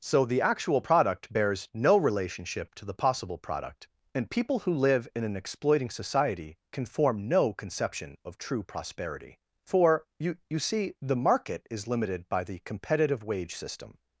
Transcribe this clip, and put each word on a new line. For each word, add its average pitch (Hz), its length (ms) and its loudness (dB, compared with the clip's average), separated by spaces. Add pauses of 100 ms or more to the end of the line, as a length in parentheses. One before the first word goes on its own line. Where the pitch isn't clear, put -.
So 135 220 4
the 123 160 2
actual 170 400 2
product 113 560 2
bears 104 400 2
no 139 240 4
relationship 98 800 -2
to - 100 -16
the 101 80 -8
possible 98 460 -2
product, - 500 -8 (260)
and 131 160 -2
people 240 280 0
who 180 160 0
live 135 420 4
in 117 80 -2
an 104 140 -4
exploiting 143 500 0
society 101 720 -2 (120)
can 135 140 -4
form 113 440 0
no 139 260 2
conception 87 680 -6
of 90 140 -12
true - 260 -4
prosperity. 80 760 -8 (260)
For, 165 400 4 (140)
you 170 180 -2 (140)
you 156 80 -2
see, 208 420 -4
the 135 160 0
market 131 540 0
is 110 180 -6
limited 113 400 -2
by 92 160 0
the 92 140 -8
competitive 139 640 -2
wage 98 320 -4
system. - 420 -12 (240)